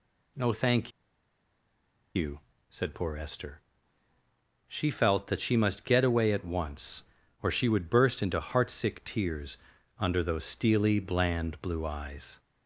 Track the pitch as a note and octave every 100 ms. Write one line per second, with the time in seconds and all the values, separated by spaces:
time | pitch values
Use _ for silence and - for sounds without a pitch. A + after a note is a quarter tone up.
0 | _ _ _ - B2 A2 B2+ A#2+ - _
1 | _ _ _ _ _ _ _ _ _ _
2 | _ F#2+ D2+ C#2+ _ _ _ - E2 -
3 | E2+ D2+ D2+ - D2 D2 _ _ _ _
4 | _ _ _ _ _ _ _ - D3 -
5 | A2 G2 - F#2 - A#2+ G#2 F#2 - B2
6 | B2+ A#2 A2 G2+ E2+ F2 D2+ C#2+ - -
7 | - _ _ _ F#2 - B2 G#2+ E2+ A#2+
8 | C3 - F#2+ E2 - B2+ A#2+ - G#2+ -
9 | - A#2 F#2 D#2 D2 - - _ _ -
10 | F#2 F2+ E2+ E2 - - A#2 G#2+ G#2+ G#2
11 | F#2 F2+ F2+ E2+ E2 D#2 F2+ E2 D#2 D2
12 | C#2+ C#2+ - - _ _